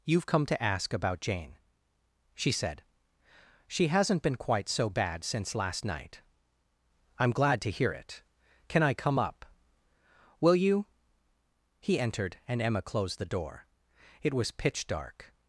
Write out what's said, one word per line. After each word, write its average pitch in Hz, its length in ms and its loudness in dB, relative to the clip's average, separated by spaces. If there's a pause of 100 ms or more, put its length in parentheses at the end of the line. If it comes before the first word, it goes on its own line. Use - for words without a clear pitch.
'You've 165 220 2
come 151 220 2
to - 160 -2
ask 98 300 -2
about 92 280 -2
Jane?' 85 360 -4 (760)
she - 180 0
said. 85 320 -4 (840)
'She 170 220 2
hasn't 190 340 2
been 139 140 0
quite 104 300 0
so 117 220 0
bad 87 340 -2
since - 320 -4
last 95 300 -4
night.' 80 360 -6 (1000)
'I'm 123 120 4
glad 135 300 2
to 107 160 -4
hear 127 140 2
it. - 320 -14 (440)
Can 160 140 2
I 143 140 2
come 139 240 0
up?' - 260 -4 (960)
'Will 170 160 6
you?' 196 320 2 (920)
He 180 200 2
entered, 110 380 -2 (100)
and 120 160 -2
Emma 113 180 0
closed 101 380 -4
the 98 160 -6
door. 78 320 -6 (560)
It 151 120 0
was 120 180 0
pitch - 360 -2
dark. - 460 -8 (140)